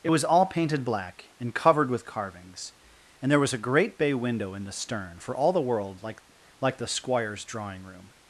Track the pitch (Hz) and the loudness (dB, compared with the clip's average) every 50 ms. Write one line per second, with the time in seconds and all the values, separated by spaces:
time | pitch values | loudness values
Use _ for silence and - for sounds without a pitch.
0 | - 160 165 151 139 151 160 180 185 185 - 170 165 147 156 143 123 123 113 101 | 4 4 2 4 4 6 6 6 6 4 2 0 0 0 0 -2 0 -2 -2 -2
1 | 92 90 - - - - - _ 120 117 - - - 165 156 151 147 127 123 113 | -4 -8 -14 -18 -20 -20 -14 _ -8 -6 -6 6 6 6 6 6 4 2 0 -4
2 | - - - 117 101 95 87 87 90 92 92 - - - - _ - - - - | -4 -6 -6 -6 -6 -6 -10 -14 -20 -18 -16 -14 -16 -16 -16 _ -20 -20 -20 -20
3 | - - - _ - 131 147 147 139 131 127 113 107 120 131 156 202 247 - - | -20 -20 -14 _ 2 4 4 4 4 2 0 -4 -2 2 2 2 2 2 0 0
4 | 156 143 139 123 117 123 120 110 104 95 95 98 98 98 95 - - - 123 104 | 0 0 0 0 -2 -2 -2 -2 -4 -6 -8 -10 -10 -10 -10 -10 -8 -8 -8 -8
5 | 95 87 85 90 - - 127 127 139 170 185 180 135 123 120 107 101 98 98 92 | -8 -10 -14 -14 -10 -8 -4 0 2 2 2 2 0 2 0 0 -2 -4 -10 -10
6 | 98 110 110 - _ _ _ _ _ - _ _ 135 131 127 - 120 - - - | -12 -12 -12 -12 _ _ _ _ _ -20 _ _ -2 -2 -2 -2 -6 -6 -6 -6
7 | - 131 127 120 113 107 104 98 - - - 113 104 101 95 92 92 95 92 90 | -2 0 0 0 0 -2 -6 -10 -12 -12 -10 -10 -8 -10 -10 -12 -14 -16 -18 -20
8 | 92 98 - _ _ | -20 -20 -20 _ _